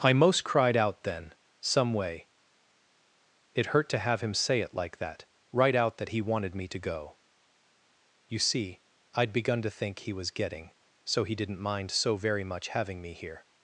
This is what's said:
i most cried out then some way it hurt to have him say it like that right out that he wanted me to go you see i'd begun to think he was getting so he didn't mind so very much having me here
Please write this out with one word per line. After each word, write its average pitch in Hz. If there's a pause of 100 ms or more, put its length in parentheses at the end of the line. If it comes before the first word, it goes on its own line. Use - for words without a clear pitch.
i 131
most 160
cried 127
out 107
then 82 (240)
some 123
way 90 (1300)
it -
hurt 147
to 123
have 110
him 110
say 127
it -
like 87
that 80 (260)
right 127
out 117
that 98
he 110
wanted 101
me 95
to 95
go 82 (1080)
you 110
see 98 (320)
i'd 120
begun 120
to 107
think 101
he 104
was 92
getting 80 (320)
so -
he 101
didn't 101
mind 101
so -
very 101
much 92
having 98
me 85
here 82 (180)